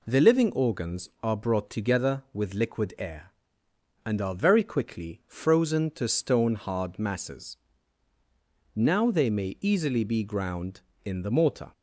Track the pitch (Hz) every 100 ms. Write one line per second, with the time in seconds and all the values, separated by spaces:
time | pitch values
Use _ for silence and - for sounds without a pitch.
0 | - 131 180 254 233 - 127 - 85 90
1 | - _ 113 107 117 110 104 - 107 127
2 | 135 135 _ 104 101 98 113 - 101 -
3 | 90 78 - _ _ _ _ _ _ _
4 | - 107 98 92 147 226 220 - 120 -
5 | 85 - _ - 156 160 160 156 156 -
6 | 120 - - 123 117 107 - 92 92 92
7 | 104 92 - 69 - - _ _ _ _
8 | _ _ _ _ _ _ _ 107 123 190
9 | 240 175 127 104 95 - 196 202 151 123
10 | 107 113 104 104 95 87 92 - _ _
11 | 104 92 95 131 160 - - _